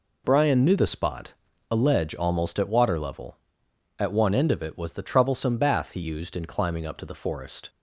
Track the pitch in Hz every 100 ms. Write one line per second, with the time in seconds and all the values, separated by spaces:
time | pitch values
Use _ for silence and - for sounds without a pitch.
0 | _ _ - 139 151 127 143 185 113 -
1 | 78 62 - _ _ _ _ 113 135 123
2 | 78 - 87 87 85 - 98 113 120 82
3 | 73 69 64 - _ _ _ _ _ -
4 | 98 104 104 104 156 98 78 - 85 -
5 | - 135 123 127 131 120 143 98 71 95
6 | 80 78 85 90 82 - 90 82 80 -
7 | 73 76 92 71 67 - - _